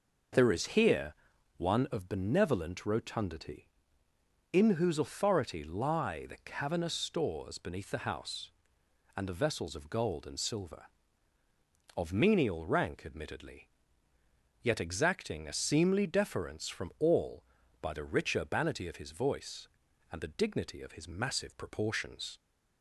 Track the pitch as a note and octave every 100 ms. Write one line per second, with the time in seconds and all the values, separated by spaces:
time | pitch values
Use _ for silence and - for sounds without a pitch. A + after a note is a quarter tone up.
0 | _ _ _ - B2 E2+ - G#3+ A3 G2+
1 | D2+ - _ _ _ _ F2+ A2 C3+ A2
2 | F#2 G2+ F#2+ D#3+ G3+ A2 D#2+ F2+ G#2 A2
3 | - - G2 D#2+ - C2+ _ _ _ _
4 | _ _ _ _ _ F3 A3 D#3+ F3+ D3+
5 | C3+ - G3+ F3+ A2+ E2 D2+ F#2 C#3 E3
6 | B2 D2+ C2 - - - C#3+ F3 E3+ -
7 | - F3 C3+ D#2 C2 - F#2 F2+ - B2+
8 | A#2 D2+ - - - _ _ _ _ _
9 | _ - F#2+ F2 D3 - F2 D#2+ D2+ A2+
10 | A#2 D2+ C#2 C#2 - A2 F#2 - - _
11 | _ _ _ _ _ _ _ _ - -
12 | E2+ F#2+ F#3 G#3+ A#2+ E2 E2 D#3+ G#2+ C#2
13 | E2 D2 D2 - B1+ C#2 - _ _ _
14 | _ _ _ _ _ _ A#2+ A2 F2 F#2
15 | D#3+ F#3+ - D2+ D2+ - - D3 F3+ G3
16 | G3 G3 G#3 - D2 D#2 - - F2 -
17 | D#3 C#3+ C2+ A#1+ _ _ _ _ D#2+ D#2
18 | D2 B2 - - D#2+ A2 D#3+ - F2 -
19 | D2 D#2+ C3+ G2+ - - - _ _ _
20 | _ E2 D#2+ - G#3+ C3+ E2+ C#2+ C2 -
21 | E2 E2+ B2+ - - - - - A2 -
22 | - - - - _ _ _ _